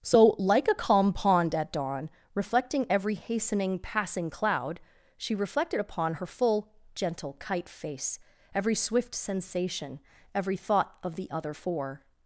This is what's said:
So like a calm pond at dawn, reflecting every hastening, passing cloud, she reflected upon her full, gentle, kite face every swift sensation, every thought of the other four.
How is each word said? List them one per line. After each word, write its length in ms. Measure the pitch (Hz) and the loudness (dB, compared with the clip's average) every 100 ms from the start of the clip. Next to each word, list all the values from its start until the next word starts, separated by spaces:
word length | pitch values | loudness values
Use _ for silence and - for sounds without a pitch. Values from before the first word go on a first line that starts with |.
So 340 | - 233 220 - | 6 8 8 6
like 280 | 190 220 - | 4 4 4
a 80 | |
calm 380 | 427 - 202 196 | 0 4 4 4
pond 400 | 185 202 180 170 | 2 4 4 4
at 180 | 160 156 | 0 -2
dawn, 380 | 156 135 135 156 _ _ | -4 -4 -6 -8 _ _
reflecting 540 | 202 196 240 254 285 254 | -6 0 0 0 -4 0
every 280 | 196 202 | 0 0
hastening, 640 | 202 - 226 - 202 190 185 | -6 -4 -4 -2 -2 -2 -4
passing 500 | - 220 190 - 165 | -4 -4 -4 -6 -6
cloud, 500 | - 214 156 131 170 - _ _ _ | -2 -2 0 -4 -10 -14 _ _ _
she 180 | - | -6
reflected 440 | 208 202 - 339 - | -4 -2 -2 -2 -4
upon 360 | 202 - 160 | -4 -2 -2
her 120 | 165 175 | -2 -8
full, 420 | - 240 214 - - - | 0 0 0 -4 -20 -16
gentle, 400 | - 180 170 143 139 | -4 -4 -4 -10 -10
kite 300 | - 185 - | -4 -4 -4
face 500 | - 156 135 - - - _ _ | -12 -10 -8 -10 -10 -18 _ _
every 200 | 196 202 | -2 0
swift 380 | 214 - 233 240 | 0 2 0 0
sensation, 840 | - - 190 180 180 180 - 143 135 _ - - | -10 -4 -6 -4 -4 -2 -4 -10 -12 _ -20 -8
every 240 | 202 190 190 | -6 -4 -4
thought 380 | - 202 - _ | 2 2 2 _
of 120 | 180 | -8
the 140 | 160 185 | -8 -8
other 220 | 147 156 | -6 -6
four. 520 | 151 185 165 135 139 _ _ | -6 -4 -4 -4 -8 _ _